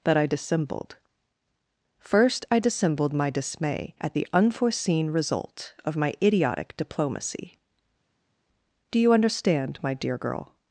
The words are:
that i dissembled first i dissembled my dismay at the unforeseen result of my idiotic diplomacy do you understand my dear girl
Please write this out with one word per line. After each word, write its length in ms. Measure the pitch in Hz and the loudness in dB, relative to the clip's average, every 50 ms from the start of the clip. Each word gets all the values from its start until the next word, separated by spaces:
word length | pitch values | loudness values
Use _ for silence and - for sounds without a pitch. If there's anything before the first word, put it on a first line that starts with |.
| _ | _
that 140 | 165 156 | 2 2
i 80 | 151 151 | 4 2
dissembled 720 | 143 151 147 - - 165 160 151 135 - - - _ - _ _ _ _ _ _ _ _ _ _ _ _ _ _ _ _ _ _ _ _ _ | 2 0 -4 -2 -2 -2 -2 0 -4 -6 -10 -10 _ -18 _ _ _ _ _ _ _ _ _ _ _ _ _ _ _ _ _ _ _ _ _
first 480 | _ - - 202 240 254 - - - _ | _ 0 4 4 4 4 2 -4 -4 _
i 80 | 233 233 | 0 2
dissembled 540 | 208 240 - - 202 165 151 143 147 143 | 2 0 0 2 0 0 2 2 0 0
my 180 | 143 147 143 143 | 0 -2 -2 -2
dismay 640 | 127 139 135 - - - 160 147 139 - - - _ _ | -2 -4 -6 -6 -8 -6 -4 -4 -4 -6 -8 -10 _ _
at 160 | - 151 _ | -8 -4 _
the 140 | 147 - - | -4 -4 0
unforeseen 800 | - 180 208 233 226 - 247 240 226 - - - 165 160 160 156 | 2 4 4 4 2 0 -2 -2 -2 -2 0 0 2 2 0 0
result 640 | 156 165 147 - 139 90 - - _ - - - - - _ | 0 -2 0 0 -2 -4 -4 -8 _ -18 -18 -18 -18 -10 _
of 120 | - 156 | -6 -2
my 180 | 156 147 147 - _ | -2 -2 -2 0 _
idiotic 540 | 185 208 214 190 156 120 101 - - _ - | 2 2 4 4 2 2 0 -4 -8 _ -8
diplomacy 840 | - 156 _ - - 151 139 110 - - - - - - 180 _ _ _ _ _ _ _ _ _ _ _ _ _ _ _ _ _ _ _ _ _ _ _ _ _ _ _ _ | -8 -8 _ -2 -4 -2 -2 -2 -6 -8 -8 -10 -10 -14 -14 _ _ _ _ _ _ _ _ _ _ _ _ _ _ _ _ _ _ _ _ _ _ _ _ _ _ _ _
do 80 | - | 0
you 140 | 233 233 233 | 4 6 6
understand 680 | 233 226 220 220 - - - 196 170 143 135 139 143 - | 6 6 4 2 0 0 2 2 2 2 0 -4 -6 -6
my 120 | - 135 135 | -4 -4 -4
dear 240 | 131 - 127 127 | -2 -4 -4 -4
girl 380 | 127 - 120 123 - - - _ _ _ _ | -4 -4 -4 -6 -6 -8 -12 _ _ _ _